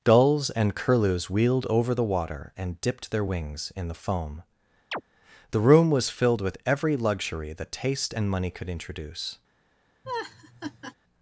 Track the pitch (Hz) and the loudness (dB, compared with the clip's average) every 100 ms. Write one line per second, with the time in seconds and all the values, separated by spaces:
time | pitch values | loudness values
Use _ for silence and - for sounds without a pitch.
0 | - 117 135 147 135 113 107 - - 123 | 8 8 6 2 -2 0 0 0 2 4
1 | 101 90 - 98 120 131 - 113 120 120 | 4 0 -2 0 2 0 0 0 0 -2
2 | 110 92 82 76 - - 92 85 - - | 0 -2 -2 -8 -12 -8 -8 -4 -4 -4
3 | - 110 98 90 76 73 - 98 85 82 | -6 -4 -2 -4 -6 -10 -10 -8 -8 -6
4 | - 92 78 76 - _ _ _ _ - | -4 -4 -4 -10 -16 _ _ _ _ -14
5 | _ _ _ - _ 113 113 156 165 139 | _ _ _ -20 _ 2 8 8 8 2
6 | - - 123 117 95 - - 139 156 139 | 0 0 2 2 -2 -4 -2 0 0 0
7 | 110 98 - 82 78 78 - - 135 135 | 0 -2 -4 -6 -8 -10 -10 -6 -4 -4
8 | - 117 101 95 90 - 90 85 - 92 | -6 -2 -2 0 -2 -6 -8 -8 -8 -12
9 | 76 82 - - _ _ _ _ _ _ | -12 -12 -12 -14 _ _ _ _ _ _
10 | 523 480 - - - - 311 - 269 _ | -8 -8 -8 -18 -20 -12 -12 -12 -18 _
11 | _ _ | _ _